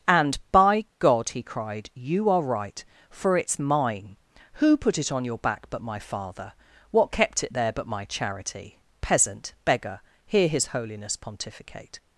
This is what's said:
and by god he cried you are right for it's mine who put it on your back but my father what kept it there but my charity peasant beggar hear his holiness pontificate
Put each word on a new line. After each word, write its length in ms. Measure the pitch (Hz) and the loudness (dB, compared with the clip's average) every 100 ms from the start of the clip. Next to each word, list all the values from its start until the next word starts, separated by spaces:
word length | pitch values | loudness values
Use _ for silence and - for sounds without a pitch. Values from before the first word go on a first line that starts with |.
| - | 6
and 320 | 175 147 - _ | 4 4 -2 _
by 340 | 190 196 214 214 _ | 6 6 4 -4 _
god 300 | 160 117 113 | 4 4 0
he 140 | 127 | -8
cried 460 | - 127 107 107 104 | -8 -8 -6 -8 -10
you 360 | 127 123 180 214 | -12 -4 0 2
are 120 | 185 | 2
right 420 | 139 110 101 - - _ _ | 2 -2 -4 -12 -18 _ _
for 260 | - 196 180 | -4 0 0
it's 220 | - - | 0 -4
mine 580 | 143 147 127 101 98 98 _ - - | 2 2 2 -2 -12 -20 _ -20 -20
who 200 | - 302 | 2 4
put 220 | 302 226 165 | 6 4 0
it 140 | 143 | -2
on 140 | 135 | -4
your 120 | 123 113 | -4 -2
back 320 | 123 104 - | -2 -4 -8
but 120 | 120 | -10
my 180 | 117 104 | -8 -10
father 540 | - 104 95 92 95 - _ - _ | -8 -8 -8 -10 -14 -16 _ -20 _
what 240 | 220 - | 2 2
kept 320 | - - - | 0 0 0
it 100 | - | -4
there 200 | 127 113 | -2 -2
but 140 | 113 113 | -2 -6
my 180 | 104 | -8
charity 760 | 101 - 110 98 - 101 98 _ _ _ | -8 -6 -6 -6 -10 -12 -16 _ _ _
peasant 520 | - 156 104 101 - _ | 0 2 2 -2 -16 _
beggar 360 | - 123 104 95 _ _ | -2 0 -2 -12 _ _
hear 220 | _ 214 170 | _ 2 2
his 200 | 147 - | 0 -2
holiness 500 | 131 113 107 104 - | -4 -8 -12 -10 -10
pontificate 840 | - 104 - - - - - - _ | -10 -12 -12 -14 -18 -18 -18 -20 _